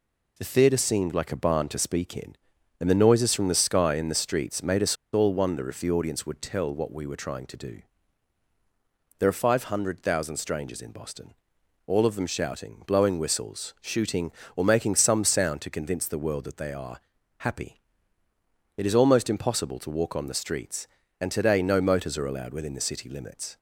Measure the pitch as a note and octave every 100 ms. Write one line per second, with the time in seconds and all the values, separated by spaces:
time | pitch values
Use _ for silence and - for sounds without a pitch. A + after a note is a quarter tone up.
0 | _ _ _ _ - C3 C3+ C3 - G#2+
1 | F2+ E2 D#2 C#2 F2 D#2 D2 - - F2
2 | F2 - - - _ _ _ _ F2 F#2+
3 | A2 A#2 A#2+ - F#2+ E2+ - F#2+ E2+ D2+
4 | D#2+ D2+ - E2 B1+ - E2 G2 G2+ -
5 | _ G#2+ G#2 F#2 F#2 D2+ C2 - F2 F2
6 | D#2+ C#2+ D2+ D2 - G2+ D#2 C#2+ - D2+
7 | C#2+ C#2 - C2 C2 C2 C2+ G#1 _ _
8 | _ _ _ _ _ _ _ _ _ _
9 | _ _ G2 - A#2+ B2+ - G#2 F#2+ E2+
10 | G2 E2 D#2 D2+ - D#2+ C#2 A#1+ A#1 -
11 | A1 - - _ _ _ _ _ - G2
12 | A2+ G#2 F2+ - D#2 B1+ G#1+ A1 - G2
13 | G2+ F2 D2+ - A1+ G#1 - _ - A#2
14 | G#2+ F#2 E2 - - - F#2+ A2+ A2+ F#2+
15 | - A2 G2 - F2 D2 D#2 - D2+ F2
16 | - D#2+ D#2 D2 C2 - D2 C#2 B1+ B1
17 | _ _ _ _ B2 - - _ _ _
18 | _ _ _ _ _ _ _ - G2+ A2+
19 | C3+ B2+ - G#2 - A2+ C#2 B1+ - D#2
20 | E2+ - C#2 B1+ - D2 - - - _
21 | _ _ F#2 G#2+ A2 G2 F#2 G2 F#2+ F#2
22 | E2+ D2+ C#2 C2+ B1 C#2+ D2+ C2 - C#2+
23 | B1 C#2 B1 - - -